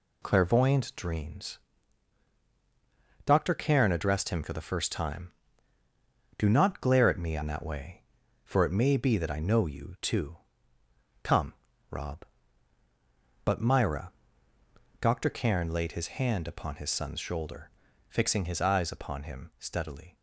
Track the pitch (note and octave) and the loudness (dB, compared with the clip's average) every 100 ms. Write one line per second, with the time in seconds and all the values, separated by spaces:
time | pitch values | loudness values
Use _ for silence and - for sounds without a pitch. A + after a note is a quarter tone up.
0 | _ _ - G2 F2+ A#2+ C3 C#3 A2+ - | _ _ 2 2 4 4 4 2 0 -6
1 | F2 D#2+ D2+ D2+ - - _ _ _ _ | -4 -4 -6 -12 -14 -16 _ _ _ _
2 | _ _ _ _ _ _ _ _ _ _ | _ _ _ _ _ _ _ _ _ _
3 | _ _ - D3 - E3 - D3 G#2+ E2+ | _ _ 4 4 4 -2 2 4 6 4
4 | G2 G2 - E2+ - E2+ - F2 - - | 2 0 0 -4 -4 -8 -4 -4 -4 -4
5 | D#2 D#2 F2 _ _ _ _ _ _ _ | -4 -6 -12 _ _ _ _ _ _ _
6 | _ _ _ - G#2 A#2+ F#3+ - B2+ C3 | _ _ _ 0 4 6 4 2 2 6
7 | A2 E2+ E2+ D#2 D2+ D2+ D#2+ D2+ D2+ F2 | 6 4 -2 -4 -4 -4 -6 -8 -8 -16
8 | _ _ _ _ _ G2+ E2 F#2+ C3 C3+ | _ _ _ _ _ 2 2 2 2 2
9 | C3 G#2 D#2+ D2+ E2+ A2+ E2+ C2+ D#2+ F2 | 2 2 0 -2 2 2 2 -4 -12 -8
10 | - G#2 D2 E2+ _ _ _ _ _ _ | -2 -2 -2 -10 _ _ _ _ _ _
11 | _ _ - A#2+ C#2 - _ _ _ D#2+ | _ _ 0 0 0 -12 _ _ _ -8
12 | C#2+ C#2+ - _ _ _ _ _ _ _ | -8 -10 -16 _ _ _ _ _ _ _
13 | _ _ _ _ - G2+ A#2 C3 G2+ C#2+ | _ _ _ _ -2 0 2 4 2 0
14 | - _ _ _ _ _ _ _ _ _ | -8 _ _ _ _ _ _ _ _ _
15 | A#2 A#2+ D#3 - A#2 F#2 E2 E2 E2+ E2+ | 0 2 -2 0 0 0 0 -2 -2 -4
16 | - - B2+ G2+ D#2+ - D#2 D2 D2 - | -8 -4 -2 -2 -4 -8 -10 -8 -6 -6
17 | C#2+ C#2 - E2+ D#2+ - - _ _ _ | -6 -8 -6 -6 -6 -10 -16 _ _ _
18 | _ - - G#2+ F2 E2+ F#2 G2 F2 - | _ -2 0 0 -2 0 2 2 0 -6
19 | - C#2+ D2+ C2+ D2+ _ - F2 D#2+ C#2 | -8 -8 -8 -12 -14 _ -6 -6 -6 -10
20 | D#2+ _ | -16 _